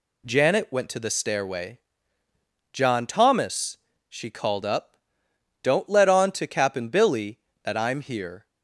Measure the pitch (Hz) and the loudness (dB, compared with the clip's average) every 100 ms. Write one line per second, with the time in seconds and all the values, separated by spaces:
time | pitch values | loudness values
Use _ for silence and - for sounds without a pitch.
0 | _ _ 117 127 151 208 - 127 - 120 | _ _ -2 2 4 2 -2 -6 -6 -8
1 | 110 - - 104 95 90 92 123 _ _ | -4 -4 -2 -4 -4 -6 -8 -12 _ _
2 | _ _ _ _ _ _ _ - 131 123 | _ _ _ _ _ _ _ -2 0 0
3 | 120 190 247 233 107 - - - _ _ | -2 2 4 4 -2 -6 -8 -12 _ _
4 | _ - 117 - 110 101 101 120 _ _ | _ -14 -14 -6 -4 -2 -2 -4 _ _
5 | _ _ _ _ _ _ 127 147 - 202 | _ _ _ _ _ _ 0 0 2 4
6 | 190 190 196 - 156 - 139 131 117 175 | 6 6 2 -2 -6 0 0 0 -2 2
7 | 220 120 104 113 _ _ - 104 117 139 | 2 2 -4 -10 _ _ -6 -2 -2 -4
8 | 135 113 90 90 _ _ | -6 -8 -8 -14 _ _